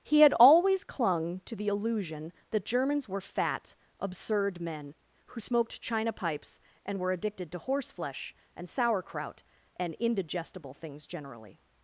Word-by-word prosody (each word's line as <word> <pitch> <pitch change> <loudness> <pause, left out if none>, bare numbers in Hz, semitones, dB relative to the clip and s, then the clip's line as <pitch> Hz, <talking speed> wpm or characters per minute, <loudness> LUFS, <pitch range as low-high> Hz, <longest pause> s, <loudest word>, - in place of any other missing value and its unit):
He 300 0 +4
had 295 -2 +10
always 345 +10 +8
clung 180 - -1
to 230 - -6
the 210 -1 -5
illusion 200 -7 -2 0.2
that 215 -3 -1
Germans 265 +4 +1
were 195 0 -4
fat, - - -3 0.2
absurd 200 0 +1
men, 155 -3 -7 0.3
who 230 - -5
smoked 235 +1 +2
china 225 -1 -1
pipes, 165 -8 -2 0.2
and 195 -1 -4
were 185 0 0
addicted 185 -2 -4
to 180 - -6
horseflesh 205 - -4 0.2
and 175 0 -6
sauerkraut 225 -7 -1 0.3
and 175 -3 -4
indigestible 180 - -2
things 150 -1 -10
generally. 120 - -11
195 Hz, 140 wpm, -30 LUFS, 170-230 Hz, 0.3 s, had